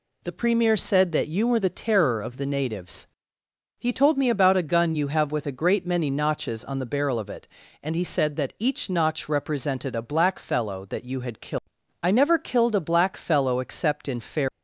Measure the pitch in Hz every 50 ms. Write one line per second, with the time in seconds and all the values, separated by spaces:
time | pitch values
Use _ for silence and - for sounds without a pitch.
0 | _ _ _ _ _ 175 180 - - 233 233 233 233 220 220 214 - - 208 185
1 | 190 175 160 147 123 147 156 190 226 240 247 226 190 180 - - - 226 214 202
2 | 160 131 117 107 101 120 120 135 139 139 143 139 135 123 113 95 87 - - -
3 | - _ _ _ _ _ _ _ _ _ _ _ _ _ _ _ - 240 247 -
4 | 277 302 311 269 269 247 226 180 190 185 190 190 170 143 170 170 170 165 160 151
5 | 147 139 147 160 151 143 151 151 - 147 131 - 156 175 196 180 165 175 175 175
6 | 160 143 135 143 151 151 151 - - 120 113 110 - - 135 135 131 117 143 139
7 | 147 139 127 113 104 98 95 82 - _ _ - - - _ _ - 160 160 165
8 | 180 - - - 156 151 147 147 143 131 - _ 214 254 - - - - 185 175
9 | 160 156 156 - - - 151 143 - - 151 139 - 151 135 127 - 135 113 117
10 | 120 - 147 160 170 190 185 - - - 151 127 113 104 95 95 98 101 - 110
11 | 123 123 131 131 123 127 110 _ - - 147 127 _ _ _ _ _ _ _ _
12 | - 180 202 240 277 294 339 311 _ - - 247 233 240 214 196 156 151 165 170
13 | 180 190 - - - - 165 143 135 131 123 127 127 - - - - 156 147 _
14 | - 147 123 120 - - - 156 139 135 _ _